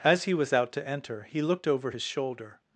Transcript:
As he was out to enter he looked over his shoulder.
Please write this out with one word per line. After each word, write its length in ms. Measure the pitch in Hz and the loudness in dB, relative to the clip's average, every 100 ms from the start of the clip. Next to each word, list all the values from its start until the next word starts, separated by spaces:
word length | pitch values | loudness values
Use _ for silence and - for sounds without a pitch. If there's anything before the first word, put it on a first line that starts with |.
As 200 | 160 175 | 6 4
he 100 | 190 | 2
was 180 | 175 135 | 0 4
out 200 | 127 123 | 2 2
to 160 | - 135 | -4 -6
enter 360 | 143 - 110 | -8 -6 -12
he 180 | 104 156 | -6 -4
looked 260 | 151 180 160 | 0 0 2
over 240 | 135 127 | 0 0
his 140 | 117 | -6
shoulder. 560 | - - 135 117 107 - _ | -6 -4 -4 -6 -14 -18 _